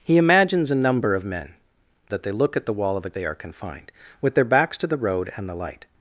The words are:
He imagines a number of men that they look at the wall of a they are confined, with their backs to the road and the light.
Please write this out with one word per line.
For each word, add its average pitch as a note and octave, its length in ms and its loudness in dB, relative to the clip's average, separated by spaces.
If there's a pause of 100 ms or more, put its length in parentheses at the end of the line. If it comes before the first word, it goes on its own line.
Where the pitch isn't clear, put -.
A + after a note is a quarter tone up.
He E3 140 4
imagines F3 540 4
a C#3 40 2
number B2+ 400 2
of F#2+ 100 -4
men F2 280 -8 (540)
that - 160 -6
they G2+ 80 -4
look B2+ 260 0
at - 100 -4
the A2+ 60 -4
wall G2 240 -2
of F#2 80 -6
a F#2 100 -6
they F#2 100 -6
are D#2 100 -4
confined, D#2+ 580 -14 (280)
with C3+ 140 0
their C3+ 100 4
backs C3 340 2
to - 80 -2
the D#3+ 100 -2
road F#2+ 400 -2
and G2 120 -8
the F2+ 60 -8
light. F2 320 -10 (140)